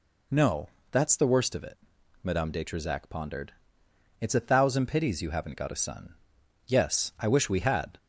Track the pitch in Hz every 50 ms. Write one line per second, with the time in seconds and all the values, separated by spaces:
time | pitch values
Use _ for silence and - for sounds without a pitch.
0 | _ _ _ _ _ _ 135 147 151 117 82 73 78 - _ _ _ _ - 127
1 | 151 - - - 151 127 127 131 123 - - 80 - - - _ - _ _ _
2 | _ _ _ _ - 92 85 82 80 80 76 82 80 - - 82 85 82 73 71
3 | - _ - 80 78 73 71 69 71 - _ _ _ _ _ _ _ _ _ _
4 | _ _ _ _ 117 107 - 120 - - 131 131 139 139 123 135 127 - - 160
5 | 160 135 87 73 90 76 80 82 - 73 69 - 73 71 - - - - 60 -
6 | - - - _ _ _ _ _ _ _ _ _ _ - 127 127 87 76 - -
7 | - - _ - - 107 101 - - - 98 92 - 131 131 87 - - - -
8 | _